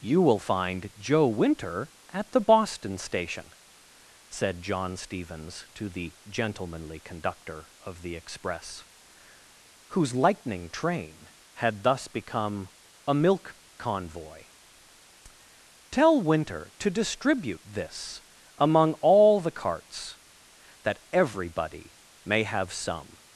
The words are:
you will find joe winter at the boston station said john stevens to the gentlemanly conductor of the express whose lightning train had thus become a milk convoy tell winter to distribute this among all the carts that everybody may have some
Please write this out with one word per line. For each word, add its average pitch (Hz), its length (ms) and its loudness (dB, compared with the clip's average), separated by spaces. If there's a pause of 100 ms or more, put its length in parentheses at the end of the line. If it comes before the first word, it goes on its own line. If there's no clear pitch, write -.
you 131 160 4
will 131 200 6
find 92 580 -2
joe 139 300 4
winter 117 640 0 (160)
at 196 220 -8
the 254 100 4
boston 208 560 2
station - 560 -6 (760)
said 90 320 -4
john 92 340 -4
stevens 82 800 -12
to 104 140 -8
the 87 280 -10 (100)
gentlemanly 87 720 -6
conductor 82 720 -10 (140)
of 87 160 -12
the 87 140 -8
express - 720 -10 (1040)
whose 139 260 -2
lightning 127 560 -2
train 147 580 -6 (240)
had 107 300 -2
thus 131 240 2
become 104 640 -6 (340)
a 143 80 0
milk 170 420 0 (220)
convoy 82 680 -8 (1500)
tell 311 280 6
winter 151 600 0
to 208 100 0
distribute 196 720 0
this - 600 -10 (340)
among 156 380 4
all 208 440 8
the 165 120 -2
carts - 680 -8 (640)
that - 300 -2
everybody 90 840 -2 (300)
may 107 160 2
have 104 320 -4
some - 460 -8 (160)